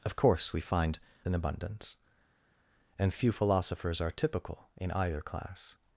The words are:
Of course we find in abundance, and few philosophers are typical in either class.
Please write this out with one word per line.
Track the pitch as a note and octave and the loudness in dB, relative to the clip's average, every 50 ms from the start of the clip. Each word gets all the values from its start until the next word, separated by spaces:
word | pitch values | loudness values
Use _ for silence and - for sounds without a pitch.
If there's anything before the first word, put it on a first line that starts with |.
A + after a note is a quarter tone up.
| - | -6
Of | - - | -6 -2
course | - - B2+ F#2 E2+ - - | 4 6 6 6 6 0 -2
we | - E2 | -2 -4
find | - - F#2+ F2 E2 D#2+ D#2 - - - _ _ _ | -2 0 2 2 2 2 0 -4 -10 -20 _ _ _
in | G2 F2+ | -2 -2
abundance, | F2 E2 D2+ D#2 - - F2+ G#2+ G#2+ - - - _ _ _ _ _ _ _ _ _ _ _ _ _ _ _ _ _ _ _ _ - | 0 0 -2 -4 -4 -8 -8 -8 -8 -10 -10 -12 _ _ _ _ _ _ _ _ _ _ _ _ _ _ _ _ _ _ _ _ 0
and | G2 F#2+ | 0 0
few | - - B2 A#2+ | 2 4 2 2
philosophers | G#2+ - A2 G2+ G2 F#2 F2+ - - - - F2 E2+ - | 2 4 4 4 4 4 4 0 -4 -4 -2 -4 -2 0
are | E2+ E2+ | -2 -4
typical | - - - D#3 - F#2 - - E2 - - _ _ | 0 0 -2 0 0 -4 -6 -6 -12 -12 -14 _ _
in | - F#2 F2 | -6 -6 -2
either | E2 F#2+ F#2 F2 D#2+ D2 | 0 0 0 0 -2 -4
class. | - - - - - - F#2+ - - - - _ _ _ _ | -6 -6 -8 -8 -8 -8 -12 -12 -14 -16 -18 _ _ _ _